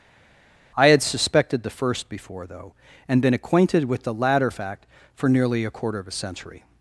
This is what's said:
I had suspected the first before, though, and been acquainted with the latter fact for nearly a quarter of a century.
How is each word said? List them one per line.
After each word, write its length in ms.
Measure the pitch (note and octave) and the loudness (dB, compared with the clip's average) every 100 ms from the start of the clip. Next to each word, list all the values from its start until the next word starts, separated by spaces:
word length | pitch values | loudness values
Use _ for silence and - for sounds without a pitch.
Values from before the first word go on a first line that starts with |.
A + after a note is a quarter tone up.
| _ _ _ _ _ _ _ - | _ _ _ _ _ _ _ 4
I 120 | C#3+ | 6
had 140 | D3 | 6
suspected 600 | - B2+ - D#3 - B2+ | 2 -4 0 0 0 -4
the 80 | A2 | -6
first 400 | - B2+ A#2+ - | -4 -4 -4 -8
before, 360 | G#2 - F#2+ F2 | -14 -12 -16 -14
though, 280 | F2+ F#2+ _ _ - - | -16 -18 _ _ -20 0
and 140 | C3 | 2
been 120 | B2+ | 2
acquainted 500 | B2 - E3+ F#3 F3 C3 | 0 2 4 4 2 0
with 180 | B2 | -4
the 100 | - | -4
latter 360 | A2 B2+ C#3 B2+ | -2 0 2 0
fact 380 | - G2 G2+ _ - _ | -4 -12 -12 _ -20 _
for 140 | - C#3 | -2 2
nearly 360 | C3 B2 A#2+ | 2 2 -2
a 60 | A2 | -4
quarter 280 | - A2+ G#2 | -6 -6 -6
of 100 | F#2+ | -10
a 40 | |
century. 520 | - G2 F2+ D#2+ F2 _ _ | -10 -10 -12 -16 -20 _ _